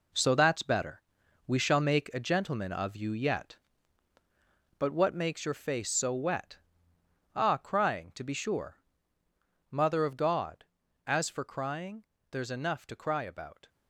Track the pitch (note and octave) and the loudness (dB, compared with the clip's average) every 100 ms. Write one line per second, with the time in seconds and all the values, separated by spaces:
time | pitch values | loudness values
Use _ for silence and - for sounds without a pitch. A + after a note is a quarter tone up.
0 | _ - C3+ C3 D#3+ D#3+ - A2 F2 - | _ 0 4 6 6 4 0 0 0 -10
1 | _ _ _ _ - B2+ - D3 D3 D3 | _ _ _ _ 0 0 4 4 6 2
2 | - B2+ B2 F3 F#3+ B2 F#2+ F2+ G2 G#2 | 0 -8 0 0 0 -4 -2 -2 -4 -2
3 | G#2+ A2 C#3+ G#2+ - - _ _ _ _ | -4 0 0 -2 -6 -20 _ _ _ _
4 | _ _ _ _ _ _ _ _ C#3+ D3 | _ _ _ _ _ _ _ _ -2 2
5 | F#3 F3 E3 D3+ D#3 C#3+ - C3 G#2 - | 2 2 -4 -2 -6 -6 -4 -4 -2 -2
6 | B2+ B2+ D#3 D#3+ - - _ _ _ _ | 0 -2 -2 -4 -8 -20 _ _ _ _
7 | _ _ _ G#3 A3 D3 - G3 G3 G2+ | _ _ _ 0 2 2 0 2 2 0
8 | E2+ - C3 C#3 - D#3+ C#2 - _ _ | -8 -10 -6 -4 -2 -2 -4 -14 _ _
9 | _ _ _ _ _ _ _ C3+ D#3 D#3+ | _ _ _ _ _ _ _ 0 2 2
10 | D3+ C3 D3+ E3+ E2 E2 - _ _ _ | 0 2 0 2 -2 -10 -20 _ _ _
11 | - D3 E3 - C3+ - C3+ D3+ F#3 A3 | -2 0 0 -6 -6 -4 -4 -4 -8 -12
12 | _ _ _ C3 B2 B2+ D#3+ D#3 - - | _ _ _ -6 -6 -4 -4 -4 -8 -8
13 | D#3 D#3 G#2 F2 D2+ - - _ | -2 -2 -4 -10 -12 -14 -20 _